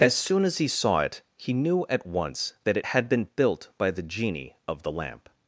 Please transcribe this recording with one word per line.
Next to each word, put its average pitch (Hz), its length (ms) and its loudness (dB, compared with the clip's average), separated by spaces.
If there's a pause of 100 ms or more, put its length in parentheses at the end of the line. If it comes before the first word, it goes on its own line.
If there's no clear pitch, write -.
As 127 140 4
soon 196 300 2
as 180 120 0
he 156 100 2
saw 95 340 2
it 71 200 -4 (160)
he - 160 -4
knew 165 340 0
at 123 200 -4
once 85 460 -4 (100)
that 104 120 2
it 104 120 -2
had 120 240 0
been 117 260 2
built 113 320 2 (100)
by 98 140 2
the 90 100 -6
genie 85 540 -6 (140)
of 78 140 -6
the 76 100 -4
lamp. 69 360 -8 (180)